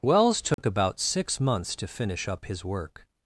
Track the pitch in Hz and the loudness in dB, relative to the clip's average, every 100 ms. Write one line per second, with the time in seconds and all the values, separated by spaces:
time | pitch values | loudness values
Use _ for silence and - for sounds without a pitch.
0 | 120 190 233 220 - 151 113 101 95 - | 6 6 6 4 0 0 0 2 0 0
1 | - - - - 135 107 87 - 101 - | -2 -2 -2 0 2 0 -2 -6 -8 -4
2 | 110 87 - 92 - 92 92 98 78 - | -4 -2 -4 -6 -6 -6 -4 -6 -6 -14
3 | _ _ | _ _